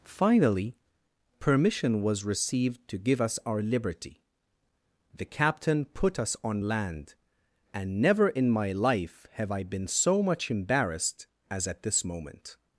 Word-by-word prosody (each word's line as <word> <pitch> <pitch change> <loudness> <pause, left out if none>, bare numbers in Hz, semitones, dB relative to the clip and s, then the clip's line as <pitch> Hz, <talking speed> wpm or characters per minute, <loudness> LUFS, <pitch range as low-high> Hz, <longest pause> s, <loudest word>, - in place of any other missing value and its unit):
Finally 125 - +3 0.6
permission 140 - +2
was 105 -1 -1
received 125 +4 -1
to 100 - -7
give 125 +7 +1
us 115 -1 0
our 110 -2 -2
liberty. 110 -5 -4 0.9
The - - -8
captain 155 0 +1
put 185 +6 -2
us 115 -2 -1
on 110 -3 -3
land, 100 -8 -4 0.6
and 95 +1 -4
never 205 0 +6
in 130 -2 +1
my 105 -4 +1
life 100 -6 -1
have 110 -2 -5
I 95 -1 -3
been 95 0 -7
so 185 - +4
much 170 -7 -1
embarrassed 100 -5 -1 0.2
as 95 -1 -2
at 90 -2 -8
this 110 -2 +2
moment. 85 -5 -11
110 Hz, 140 wpm, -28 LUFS, 95-135 Hz, 0.9 s, never